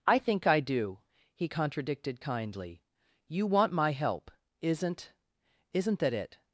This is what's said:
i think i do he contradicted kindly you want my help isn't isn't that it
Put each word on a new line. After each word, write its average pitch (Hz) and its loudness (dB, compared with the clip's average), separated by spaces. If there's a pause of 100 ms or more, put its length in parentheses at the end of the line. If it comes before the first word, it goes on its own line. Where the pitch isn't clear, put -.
i 226 6
think 208 0
i 156 6
do 120 -2 (340)
he 170 -4
contradicted 147 -4
kindly 101 -6 (440)
you 190 -2
want 202 4
my 151 2
help 131 -2 (320)
isn't 165 -4 (580)
isn't 190 0
that 135 2
it 101 -6 (160)